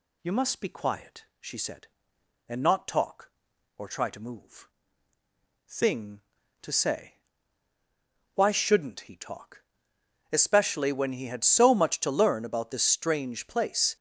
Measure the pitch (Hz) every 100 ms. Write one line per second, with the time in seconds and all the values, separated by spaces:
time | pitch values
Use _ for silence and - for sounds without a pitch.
0 | _ _ 170 214 262 - 185 - 135 101
1 | - - _ _ - 117 - 73 - _
2 | _ _ _ _ _ 120 151 190 - 160
3 | - - - _ _ _ _ - 104 -
4 | 117 104 113 117 _ - - _ _ _
5 | _ _ _ _ _ _ _ - 220 127
6 | 104 104 _ _ _ _ - - 165 117
7 | - _ _ _ _ _ _ _ _ _
8 | _ _ _ - 202 202 - 208 139 95
9 | - 92 - - - - _ _ _ _
10 | _ _ _ 156 - 208 202 - 143 135
11 | 135 127 131 120 - - 247 220 160 -
12 | 151 139 208 113 113 117 117 123 - -
13 | 165 156 131 117 - 240 208 - - -